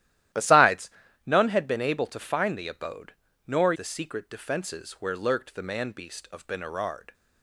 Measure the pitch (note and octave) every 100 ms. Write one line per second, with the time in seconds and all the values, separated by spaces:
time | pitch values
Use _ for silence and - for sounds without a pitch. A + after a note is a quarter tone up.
0 | _ _ _ A2+ - D3+ A#2+ F#2+ - -
1 | _ _ - D#3+ A3 G3+ C#3 A#2 B2+ D3+
2 | B2 A2 - D3+ G3+ B2 E2+ E2 E2 -
3 | - _ _ _ - C#3+ F3+ E3+ - -
4 | D#3+ G#2+ - A2 - D3+ F#3 D#2+ - -
5 | F#2+ F#2 A2 B2+ - - F#2 G#2+ B2 G#2
6 | F2 - - F2 - F#2+ E2 F2+ G2+ D2
7 | - _ _ _